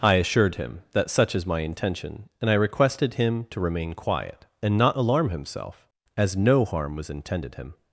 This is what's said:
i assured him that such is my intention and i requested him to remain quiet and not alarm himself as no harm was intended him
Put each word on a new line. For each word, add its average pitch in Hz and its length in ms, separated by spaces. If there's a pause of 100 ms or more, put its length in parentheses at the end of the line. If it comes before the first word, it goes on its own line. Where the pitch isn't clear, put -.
i 104 120
assured 92 400
him 64 260 (120)
that - 180
such - 240
is 90 100
my 85 140
intention 80 680 (120)
and 110 80
i 107 60
requested 123 600
him 117 360
to - 80
remain 85 340
quiet 60 540 (140)
and 104 140
not 120 220
alarm 131 360
himself - 580 (280)
as 95 200
no 120 280
harm 76 300
was 76 160
intended 73 440
him 69 200 (180)